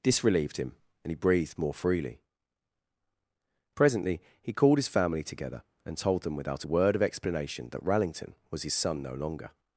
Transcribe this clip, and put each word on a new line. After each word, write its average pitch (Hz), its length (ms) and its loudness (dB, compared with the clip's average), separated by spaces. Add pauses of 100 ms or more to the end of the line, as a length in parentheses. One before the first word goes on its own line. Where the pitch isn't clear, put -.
This 127 200 4
relieved 90 340 2
him 65 180 -6 (280)
and 82 80 -4
he 80 40 -2
breathed 90 420 2
more 76 160 -2
freely. 82 480 -2 (1500)
Presently 95 460 2 (200)
he 113 120 -8
called 143 240 6
his 139 100 0
family 82 360 0
together 62 400 -10 (220)
and 80 120 -6
told 95 260 0
them 76 120 -4
without 69 300 -6
a - 40 -10
word 90 300 4
of 98 60 2
explanation 76 680 -4
that - 140 -10
Rallington 92 500 -2 (160)
was 80 140 -8
his 76 100 -4
son 78 280 -2
no 65 120 -8
longer. 69 380 -6 (240)